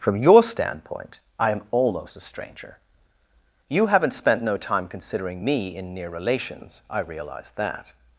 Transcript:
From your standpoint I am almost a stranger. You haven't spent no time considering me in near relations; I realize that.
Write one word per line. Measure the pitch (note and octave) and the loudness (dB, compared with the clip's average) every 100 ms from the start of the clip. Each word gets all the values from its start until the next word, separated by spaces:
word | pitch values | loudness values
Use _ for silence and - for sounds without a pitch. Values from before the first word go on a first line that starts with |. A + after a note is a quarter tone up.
From | - | 0
your | G2+ C3+ A3 | 4 10 10
standpoint | A3+ - - D#2 - - - - _ - | 8 -2 -4 -4 -10 -12 -12 -20 _ -2
I | A2+ | 0
am | G#2 - | 0 -2
almost | A#2+ B2+ F2+ - - | 0 0 -2 -10 -16
a | |
stranger. | - - - - - - _ _ _ _ _ _ _ _ _ | -14 -14 -14 -16 -20 -20 _ _ _ _ _ _ _ _ _
You | D3+ | 0
haven't | A3 G3 C#3+ | 4 4 2
spent | - - A2 | 2 2 2
no | A2+ G2+ | 0 -4
time | - G2+ F2+ | -2 -2 -2
considering | G2 - G#2+ F#2 F2+ | -12 -8 -6 -6 -4
me | A2 C#3+ F#2+ F2 | -2 -2 -4 -8
in | F#2 | -10
near | F#2 F2 | -8 -8
relations; | E2+ G2 B2+ - A1 - - _ | -6 -2 -2 -4 -14 -16 -20 _
I | G#2+ | -6
realize | E2+ D#2 D2 C2+ - - | -6 -10 -10 -12 -14 -6
that. | G2+ - - _ _ | -6 -6 -14 _ _